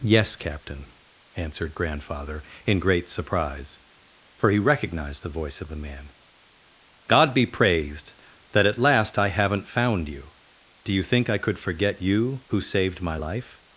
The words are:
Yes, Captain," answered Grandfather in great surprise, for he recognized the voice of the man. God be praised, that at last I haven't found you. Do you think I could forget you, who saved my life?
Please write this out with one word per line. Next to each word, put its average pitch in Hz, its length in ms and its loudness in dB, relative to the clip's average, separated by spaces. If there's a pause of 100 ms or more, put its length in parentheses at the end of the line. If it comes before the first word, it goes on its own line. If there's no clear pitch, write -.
Yes, 107 340 4
Captain," 73 520 -10 (480)
answered 78 400 -6
Grandfather 76 680 -6 (220)
in 101 140 4
great 87 320 2
surprise, 76 680 -4 (560)
for 110 140 2
he 104 80 4
recognized 85 640 0
the 87 80 -8
voice 78 300 -8
of 73 80 -10
the 78 80 -10
man. 73 360 -10 (920)
God 135 280 4
be 127 120 4
praised, 78 680 0 (380)
that 101 140 4
at 104 120 2
last 123 400 2
I 101 100 2
haven't 98 400 0
found 113 400 0
you. 71 240 -14 (520)
Do 101 100 -2
you 95 80 2
think 123 260 2
I 107 100 0
could 98 200 -2
forget 95 440 -2
you, 113 460 0
who 101 140 -2
saved 92 400 -2
my 82 160 -4
life? 80 440 -8 (160)